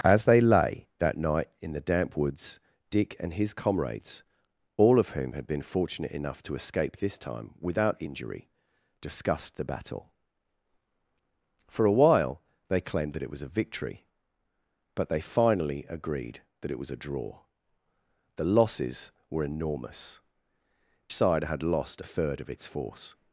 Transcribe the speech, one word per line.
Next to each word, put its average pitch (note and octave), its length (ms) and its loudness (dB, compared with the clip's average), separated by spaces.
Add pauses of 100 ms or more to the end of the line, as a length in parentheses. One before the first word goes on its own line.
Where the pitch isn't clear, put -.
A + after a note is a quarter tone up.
As G2+ 220 6
they A#2+ 160 8
lay F#2 460 4 (100)
that E2 200 2
night D#2 320 0 (120)
in E2 120 -6
the D2 80 -4
damp F2 360 0
woods, C#2+ 420 -4 (300)
Dick - 300 0
and E2 160 -6
his G#2 180 0
comrades, D2 720 -2 (520)
all A#2 220 8
of A2 120 4
whom B1+ 240 -6
had C2 120 -10
been D2 160 -2
fortunate E2+ 500 -4
enough C#2+ 320 -6
to D2 120 -6
escape - 420 -2
this - 220 -4
time A1+ 400 -10
without F#2+ 420 0
injury, B1 480 -10 (500)
discussed - 580 -2
the D2 80 -4
battle. - 480 -10 (1600)
For - 160 2
a G2+ 60 6
while G#2+ 500 4 (260)
they F#2 140 0
claimed D2+ 320 -4
that C#2+ 100 -6
it B1+ 60 -8
was C#2+ 140 -8
a C#2 40 -8
victory, C2+ 600 -6 (880)
but F2 140 -2
they D#2 120 0
finally E2+ 640 2
agreed C#2+ 540 -8 (200)
that D2 100 -6
it B1+ 80 -6
was C2+ 100 -8
a C2 80 -8
draw. B1 440 -8 (960)
The D#2+ 60 -2
losses F2 680 2 (180)
were D#2+ 140 -2
enormous. D2 760 -6 (920)
Side E2 320 4
had D2+ 200 -4
lost D#2+ 380 -2
third D2+ 380 -4
of - 100 -12
its - 160 -8
force. - 500 -10 (160)